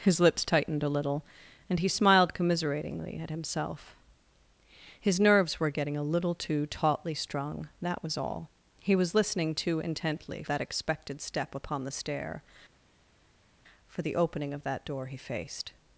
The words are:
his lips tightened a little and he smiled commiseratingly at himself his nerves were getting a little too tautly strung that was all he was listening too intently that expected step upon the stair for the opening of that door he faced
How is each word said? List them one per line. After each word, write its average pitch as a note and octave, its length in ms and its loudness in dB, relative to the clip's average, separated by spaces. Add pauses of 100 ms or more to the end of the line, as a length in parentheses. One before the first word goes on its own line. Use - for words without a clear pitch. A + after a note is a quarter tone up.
his F3+ 180 4
lips E3+ 240 6
tightened D3+ 380 2
a D3 80 0
little C#3+ 360 -2 (440)
and F3+ 100 2
he F3 80 0
smiled F#3+ 460 6
commiseratingly D#3+ 880 -2
at D#3 80 -8
himself D#3 640 -6 (1080)
his F#3+ 180 2
nerves G3+ 400 6
were D#3 120 2
getting D3 260 -2
a D3 80 -2
little E3+ 300 0
too D3 320 -2
tautly D#3 480 0
strung D3 520 -6 (160)
that F3 200 -4
was D#3+ 140 -6
all D#3 320 -6 (300)
he G3+ 160 2
was F3+ 200 2
listening E3+ 420 2
too E3 240 -2
intently D#3+ 640 -4
that D3 180 -2
expected - 580 -6
step - 360 -6
upon C#3 280 -4
the C3+ 80 -6
stair D3+ 520 -6 (1500)
for - 140 -8
the D3+ 120 -4
opening D3 380 0
of D3 100 -10
that C3+ 220 -4
door C3+ 220 -6
he C3+ 100 -10
faced - 560 -8 (240)